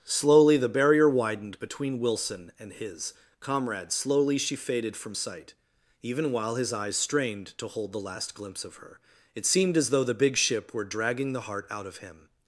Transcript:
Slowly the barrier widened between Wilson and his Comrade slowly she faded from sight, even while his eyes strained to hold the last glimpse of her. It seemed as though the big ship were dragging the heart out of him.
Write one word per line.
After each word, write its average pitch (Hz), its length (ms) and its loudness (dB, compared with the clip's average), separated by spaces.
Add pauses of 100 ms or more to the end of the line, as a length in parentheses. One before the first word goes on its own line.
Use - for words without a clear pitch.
Slowly 151 540 8
the 123 120 2
barrier 147 400 6
widened 107 500 -2
between 135 400 -6
Wilson 104 600 -4
and 104 140 -16
his - 400 -10 (260)
Comrade 117 520 -4
slowly 143 460 2
she 139 180 -2
faded 117 400 -4
from 104 200 -12
sight, 90 400 -10 (500)
even 135 280 -2
while 113 240 0
his 120 180 -2
eyes 104 240 -4
strained 110 600 -2
to 117 100 -8
hold 104 260 -6
the 107 60 -6
last 95 360 -10
glimpse 98 300 -12
of 90 120 -16
her. - 220 -20 (360)
It 110 100 -8
seemed 185 320 4
as 143 120 4
though 135 140 4
the 120 120 0
big 131 220 2
ship - 360 -2
were 110 120 -4
dragging 120 480 -2
the 127 80 -6
heart 101 300 -8
out 104 160 -8
of 92 100 -14
him. 80 320 -18 (180)